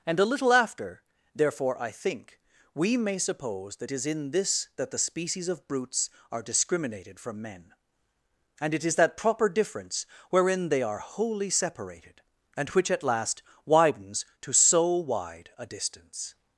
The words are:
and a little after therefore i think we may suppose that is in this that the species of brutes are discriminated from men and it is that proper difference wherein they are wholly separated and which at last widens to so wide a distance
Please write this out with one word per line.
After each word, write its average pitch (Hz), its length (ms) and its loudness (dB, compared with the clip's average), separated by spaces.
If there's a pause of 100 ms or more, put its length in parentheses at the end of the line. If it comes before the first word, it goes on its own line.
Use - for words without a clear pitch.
and 165 160 0
a 196 60 6
little 254 260 2
after 214 520 2 (320)
therefore 135 440 2
i 120 120 -4
think - 480 -6 (340)
we 202 240 2
may 202 220 -2
suppose 104 560 -4
that 123 160 -8
is 131 140 -4
in 147 280 -4
this 190 440 0
that 131 140 -4
the 120 80 -6
species 170 500 -4
of 175 180 -6
brutes 131 440 -4 (200)
are 117 120 -6
discriminated 110 760 -4
from 107 220 -10
men 98 320 -14 (880)
and 151 140 -2
it 156 100 -4
is 165 120 0
that 160 200 6
proper 220 320 2
difference 165 560 -4 (240)
wherein 185 400 2
they 139 140 2
are 104 160 -4
wholly 208 500 -4
separated 104 720 -6 (340)
and 139 160 -4
which 185 200 2
at 180 120 0
last 113 400 -2 (220)
widens 135 600 4 (160)
to 135 100 -8
so 170 420 6
wide 98 640 -4
a 123 80 -12
distance - 680 -12 (240)